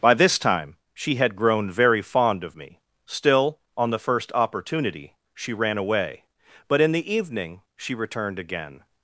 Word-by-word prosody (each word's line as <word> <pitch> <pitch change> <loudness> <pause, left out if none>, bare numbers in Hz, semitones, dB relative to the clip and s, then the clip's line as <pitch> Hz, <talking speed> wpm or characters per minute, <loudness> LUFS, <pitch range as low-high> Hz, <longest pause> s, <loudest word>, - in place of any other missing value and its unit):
By - - +8
this - - +6
time - - 0 0.2
she 145 -4 -2
had 125 -5 +2
grown 110 -1 +2
very 115 +3 +4
fond 105 -2 +1
of 85 -4 -11
me; - - -18 0.3
still, 145 +1 +2 0.2
on 120 -1 0
the 110 -1 -2
first - - -2
opportunity 75 0 -2 0.2
she - - -7
ran 110 -2 -1
away. 100 - -2 0.5
But 145 - +4
in 155 +1 +5
the 165 +5 -2
evening 100 - -4
she 130 - -6
returned 105 -4 -5
again. 80 -6 -9
110 Hz, 165 wpm, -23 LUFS, 95-130 Hz, 0.5 s, By